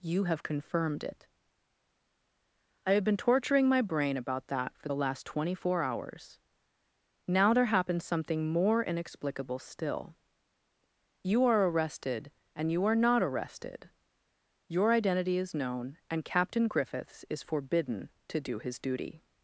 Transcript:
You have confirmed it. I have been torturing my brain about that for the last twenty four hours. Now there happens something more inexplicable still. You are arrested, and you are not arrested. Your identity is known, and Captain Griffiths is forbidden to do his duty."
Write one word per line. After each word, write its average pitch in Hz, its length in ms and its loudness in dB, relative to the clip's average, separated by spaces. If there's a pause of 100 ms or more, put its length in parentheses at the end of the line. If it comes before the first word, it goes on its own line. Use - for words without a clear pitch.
You 175 200 0
have 175 180 0
confirmed 156 640 -2
it. - 240 -10 (1600)
I 190 60 6
have 202 100 4
been 202 140 2
torturing 262 520 4
my 262 140 4
brain 147 340 0
about 131 300 -4
that 131 280 -2
for - 140 -10
the 143 100 -2
last 135 300 -2
twenty 160 300 -2
four 180 260 0
hours. - 580 -6 (880)
Now 196 280 4
there 240 180 4
happens 180 320 0
something 160 480 0
more 208 320 2
inexplicable 139 720 -4
still. 151 560 -6 (1080)
You 220 220 2
are 214 240 4
arrested, 156 640 -2 (240)
and 160 160 0
you 180 120 0
are 220 120 2
not 233 260 4
arrested. 113 680 -4 (800)
Your 190 240 2
identity 185 460 2
is 185 180 -4
known, 127 440 -4 (120)
and 160 140 -2
Captain 202 420 0
Griffiths - 640 -4
is 151 140 -6
forbidden 135 680 -2 (160)
to 151 140 -4
do 123 180 -6
his - 220 -6
duty." 131 400 -6 (220)